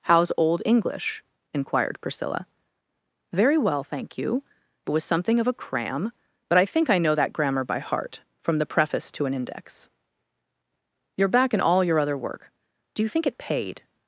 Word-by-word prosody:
"How's 170 Hz, 0 st, +5 dB
Old 165 Hz, +1 st, +3 dB
English?" 240 Hz, -, +1 dB, 0.3 s
inquired 140 Hz, -2 st, -1 dB
Priscilla. -, -, -5 dB, 0.9 s
"Very 255 Hz, -, +4 dB
well, 145 Hz, -, +1 dB
thank 225 Hz, -, -8 dB
you. 250 Hz, +4 st, -1 dB, 0.4 s
It -, -, -3 dB
was 155 Hz, +1 st, +1 dB
something 180 Hz, +8 st, +2 dB
of 230 Hz, -, +1 dB
a 250 Hz, -, +3 dB
cram, 140 Hz, -, -4 dB, 0.4 s
but 175 Hz, -, +6 dB
I 180 Hz, -, +7 dB
think 320 Hz, +11 st, +1 dB
I 185 Hz, -, +5 dB
know 160 Hz, -3 st, +3 dB
that 155 Hz, -, +1 dB
grammar 135 Hz, -3 st, 0 dB
by -, -, -2 dB
heart, -, -, -5 dB, 0.2 s
from 165 Hz, -2 st, +1 dB
the 150 Hz, -, +1 dB
preface 155 Hz, 0 st, 0 dB
to 145 Hz, -, -2 dB
an 135 Hz, -, -1 dB
index." 125 Hz, -2 st, -9 dB, 1.3 s
"You're 195 Hz, 0 st, +3 dB
back 250 Hz, +5 st, +4 dB
in 210 Hz, -, +3 dB
all 180 Hz, +2 st, +4 dB
your 165 Hz, -3 st, +2 dB
other 145 Hz, -1 st, +1 dB
work. 130 Hz, -, -8 dB, 0.4 s
Do -, -, 0 dB
you 220 Hz, -, +1 dB
think 325 Hz, +7 st, -1 dB
it 250 Hz, -3 st, -1 dB
paid?" -, -, -4 dB
170 Hz, 180 wpm, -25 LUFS, 150-230 Hz, 1.3 s, I